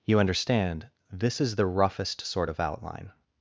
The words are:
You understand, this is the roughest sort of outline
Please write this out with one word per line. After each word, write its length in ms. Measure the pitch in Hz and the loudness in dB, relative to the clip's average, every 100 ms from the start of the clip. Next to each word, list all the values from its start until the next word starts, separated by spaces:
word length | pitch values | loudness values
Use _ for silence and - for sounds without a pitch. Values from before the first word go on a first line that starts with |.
You 140 | - 107 | 4 4
understand, 680 | 95 90 - 117 92 80 - _ _ | 4 2 2 2 2 -2 -10 _ _
this 300 | 95 113 - | -2 -2 0
is 140 | 135 | -2
the 120 | 104 95 | 0 0
roughest 580 | 92 95 - 95 - | 4 2 2 -6 -6
sort 260 | - 95 82 | -6 -4 -2
of 100 | 78 | -2
outline 520 | 80 - 82 80 95 _ _ _ | -4 -4 -10 -12 -16 _ _ _